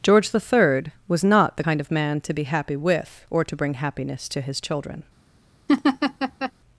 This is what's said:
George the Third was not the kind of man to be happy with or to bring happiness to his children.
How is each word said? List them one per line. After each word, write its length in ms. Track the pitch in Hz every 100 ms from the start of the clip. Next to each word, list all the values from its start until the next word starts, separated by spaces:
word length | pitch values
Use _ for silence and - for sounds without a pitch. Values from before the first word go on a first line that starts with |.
George 280 | - 208 190
the 80 | 220
Third 520 | - 247 165 135 151 - -
was 160 | 175
not 340 | 196 208 165 -
the 60 |
kind 220 | 165 151
of 100 | 143
man 300 | 160 147 147
to 140 | -
be 100 | 151
happy 320 | 135 156 143 143
with 480 | 165 165 - - -
or 140 | 165
to 100 | 156
bring 200 | 147 143
happiness 540 | 131 147 135 135 131 -
to 100 | 143
his 200 | 135 135
children. 440 | - 147 - - - _ _ _ _ _ - 294 294 262 285 - 262 _ 262 _ _